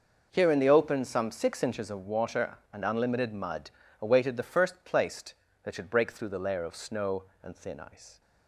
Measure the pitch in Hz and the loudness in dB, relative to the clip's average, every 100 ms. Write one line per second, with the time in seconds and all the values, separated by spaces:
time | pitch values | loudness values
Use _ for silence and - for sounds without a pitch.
0 | _ _ _ - 175 143 135 151 156 139 | _ _ _ 2 4 4 8 6 6 -2
1 | 120 123 113 - 254 - 131 117 101 101 | 0 -2 -2 -2 -2 0 -2 -2 -8 -10
2 | 95 107 113 123 117 - _ 104 98 113 | -4 -2 -2 -2 -4 -8 _ -6 -2 0
3 | 123 123 120 107 90 80 - _ _ _ | 0 -2 -4 -6 -8 -8 -10 _ _ _
4 | 110 127 127 120 113 170 180 - - 147 | 4 4 4 -4 -2 0 0 -2 0 0
5 | 98 - - _ _ _ - 104 92 117 | 0 -6 -18 _ _ _ -12 -10 0 0
6 | 113 - 107 95 95 95 82 - - 107 | 0 -4 -8 -4 -4 -4 -6 -10 -10 -6
7 | 101 95 95 _ 92 85 98 71 - - | -4 -4 -8 _ -18 -14 -12 -12 -16 -20
8 | - - _ _ | -20 -20 _ _